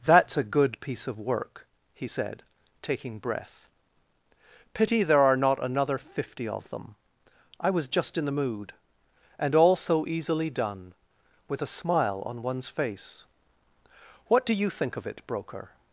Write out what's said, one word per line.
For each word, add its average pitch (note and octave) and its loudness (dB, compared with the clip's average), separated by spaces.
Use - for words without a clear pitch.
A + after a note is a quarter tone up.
"That's E3 6
a C#3+ 0
good B2 2
piece - -8
of G#2+ -8
work," - -6
he - -8
said, A2 -6
taking A#2+ -6
breath. - -6
"Pity A3 2
there D3+ 6
are C3 6
not C3+ 2
another C3 0
fifty - -8
of G#2 -6
them. G#2 -12
I F3+ 0
was E3 -2
just - -2
in D3+ -2
the C#3+ -2
mood.... B2 -4
And D3 -2
all E3+ 8
so D#3+ 0
easily D#3+ -2
done... G2+ -6
with C#3 -6
a D3+ -4
smile B2+ 0
on A#2+ -8
one's B2+ -4
face.... - -6
What A#3+ 2
do A#3 2
you G3+ 0
think - -4
of B2 -8
it, - -12
Broker?" G2 -8